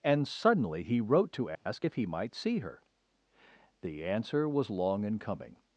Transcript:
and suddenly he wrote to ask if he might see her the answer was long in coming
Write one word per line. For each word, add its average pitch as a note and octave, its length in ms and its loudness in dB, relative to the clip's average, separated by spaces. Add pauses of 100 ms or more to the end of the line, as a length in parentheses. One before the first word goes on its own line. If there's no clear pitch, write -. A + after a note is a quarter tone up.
and C#3+ 240 4
suddenly B2+ 560 2
he A#2+ 180 2
wrote C#3 340 2
to A2+ 160 -4
ask F#2 360 -6
if D#3+ 100 -2
he A2+ 120 -2
might F2 280 -4
see A3+ 260 -2
her F2 220 -10 (1000)
the D#2 220 -6
answer A2+ 440 0
was C#3+ 220 0
long F#2+ 340 0
in G#2+ 140 -2
coming F#2 400 -8 (180)